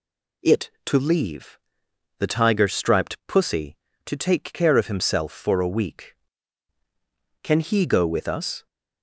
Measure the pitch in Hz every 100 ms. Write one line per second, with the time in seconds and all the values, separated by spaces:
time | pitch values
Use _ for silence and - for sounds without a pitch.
0 | _ _ _ _ 156 156 - _ - 139
1 | 143 170 101 71 - - _ _ _ _
2 | _ _ 95 117 113 107 101 - - 101
3 | - - - 196 - 82 73 - _ _
4 | - 143 180 175 - - 170 127 107 98
5 | - 92 78 - - 95 90 104 92 -
6 | - _ _ _ _ _ _ _ _ _
7 | _ _ _ _ - 156 160 208 156 98
8 | 87 80 82 90 - - _ _ _ _